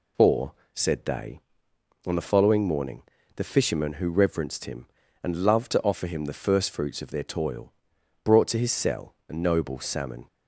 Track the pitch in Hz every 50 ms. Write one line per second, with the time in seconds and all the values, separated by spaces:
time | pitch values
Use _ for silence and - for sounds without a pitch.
0 | _ _ _ - 113 90 69 62 65 - - _ _ _ _ - - - 76 64
1 | _ 71 67 55 55 53 64 80 _ _ _ _ _ _ _ _ _ _ _ _
2 | _ 90 87 87 - - - 101 101 107 110 107 104 92 80 71 69 65 57 60
3 | - _ _ _ _ _ _ - 95 - - 139 131 - - 78 76 76 76 76
4 | 95 87 85 95 98 95 - 82 80 71 - - - - 58 58 62 _ _ _
5 | _ _ _ _ - 87 85 87 92 104 110 113 117 - - 107 - 101 98 -
6 | - 87 87 76 76 71 73 - - 101 98 98 92 - - - 76 73 67 -
7 | 69 64 76 76 69 - - 85 80 73 62 58 57 - _ _ _ _ _ _
8 | _ _ _ _ _ 110 110 110 92 - - 113 120 120 - - - 80 62 52
9 | 50 50 _ _ _ - 76 82 85 87 85 85 78 - 65 65 - - - 78
10 | 69 64 58 60 62 _ _ _ _